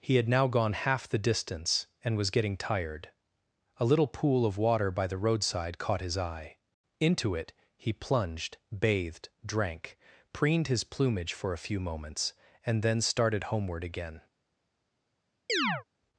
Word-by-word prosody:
He 135 - +2
had 120 -2 +5
now 130 +2 +5
gone 115 -4 +2
half 130 +5 0
the 120 - 0
distance, 95 -6 +1 0.2
and 115 -2 0
was 100 -2 +1
getting 105 -4 +1
tired. 85 -8 -4 0.7
A 120 - +1
little 150 +4 +6
pool 130 -6 +2
of 100 -2 -3
water 110 -2 +3
by 95 +1 -1
the 95 0 -4
roadside 95 -5 0
caught 105 -2 -1
his 90 0 -3
eye. 80 -5 -6 0.4
Into 155 - +3
it 80 - -7 0.2
he 110 - -3
plunged, 100 -6 -2 0.2
bathed, 95 -5 0 0.2
drank, 105 -6 -3 0.3
preened 155 +1 +3
his 125 -7 +2
plumage 105 -7 -1
for 95 -3 -4
a 85 - -9
few 105 -2 -3
moments, 80 -4 -3 0.3
and 115 -2 +1
then 115 +1 +3
started 110 -2 +2
homeward 95 -6 -3
again. 85 -2 -8
105 Hz, 150 wpm, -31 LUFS, 90-115 Hz, 0.7 s, little